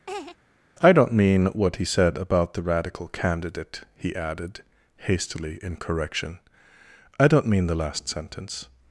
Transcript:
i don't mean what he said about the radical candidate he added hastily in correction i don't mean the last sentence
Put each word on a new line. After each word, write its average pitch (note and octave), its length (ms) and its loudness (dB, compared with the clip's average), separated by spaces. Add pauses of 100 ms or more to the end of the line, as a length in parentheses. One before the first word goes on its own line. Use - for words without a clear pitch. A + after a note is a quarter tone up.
(800)
i F3+ 120 8
don't C3 220 4
mean G2 340 4
what F#2+ 300 0
he F2+ 60 -2
said E2+ 320 2
about F2 380 0
the F2+ 80 -6
radical E2+ 460 -4
candidate E2+ 760 -6 (140)
he F2+ 200 -6
added E2+ 460 -8 (380)
hastily E2 640 -4
in F2 140 -8
correction D#2+ 640 -6 (800)
i D3 100 8
don't D3+ 180 6
mean G2 180 4
the E2 180 0
last - 280 -6
sentence - 580 -10 (220)